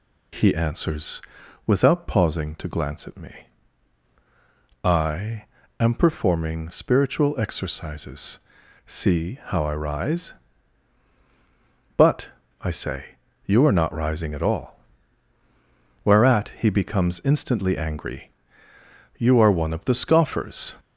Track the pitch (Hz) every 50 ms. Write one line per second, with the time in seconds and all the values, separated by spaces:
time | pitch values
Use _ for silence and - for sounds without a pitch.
0 | _ _ _ _ _ _ - - - 98 - 80 82 78 76 - - - 78 78
1 | - - - - - - - - - - - _ _ - 104 - - 135 175 175
2 | - - - 104 90 80 76 82 76 78 78 - - 85 - 85 76 71 76 -
3 | - - - - 82 - - - - _ _ _ _ _ _ _ _ _ _ _
4 | _ _ _ _ _ _ _ _ _ _ _ _ _ _ _ _ - 92 87 82
5 | 78 78 76 82 101 110 113 107 - _ _ _ _ _ _ _ 113 117 117 -
6 | - 165 - - - 98 87 82 80 80 80 80 80 78 - - - - 123 135
7 | 143 135 - - 147 143 - - 110 - - - 95 - - - - 78 73 76
8 | - - 67 - - - - - _ _ _ _ _ _ _ _ _ - - -
9 | - 98 90 82 82 87 127 - - - - 85 76 76 76 76 76 76 73 73
10 | 87 127 165 175 - - - _ _ _ _ _ _ _ _ _ _ _ _ _
11 | _ _ _ _ _ _ _ _ _ _ _ _ _ _ _ _ _ _ _ -
12 | 151 165 - - - - _ _ _ _ _ _ - 92 85 - - - 67 67
13 | - - _ _ _ _ _ _ _ - 98 117 147 147 104 87 82 - - 78
14 | 80 78 78 82 85 76 76 71 80 101 110 82 64 - _ _ _ _ _ _
15 | _ _ _ _ _ _ _ _ _ _ _ _ _ _ _ _ _ _ _ _
16 | _ 104 101 107 117 131 120 107 - - - - - 107 95 101 92 - - 101
17 | 90 87 87 - - 135 147 143 - - 131 95 92 92 85 69 78 80 78 73
18 | - 58 62 - - _ _ _ _ _ _ _ _ _ _ - _ _ - -
19 | _ _ _ _ 117 120 127 117 110 107 95 85 80 78 82 82 _ - 123 -
20 | - - 160 165 160 - - 80 - - - - - - - - _ _ _